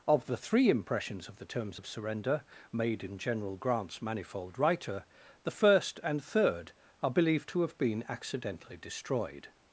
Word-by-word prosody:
Of 150 -4 +5
the 125 - -2
three 230 - +5
impressions 115 - 0
of - - -16
the - - -13
terms 105 -6 -5
of 95 - -13
surrender 110 +6 -2 0.3
made 115 -2 -1
in 95 +1 -8
General 100 -2 -3
Grant's 110 -6 -1
manifold 110 -3 -6
writer, 160 +5 +1 0.4
the - - -2
first 200 -5 +6
and 150 -1 -1
third 140 - +2 0.3
are 135 - +2
believed 160 +1 +3
to 175 - +1
have 165 -1 -1
been 115 -4 0
accidentally - - -6
destroyed. 70 0 -5
115 Hz, 160 wpm, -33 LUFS, 105-150 Hz, 0.4 s, first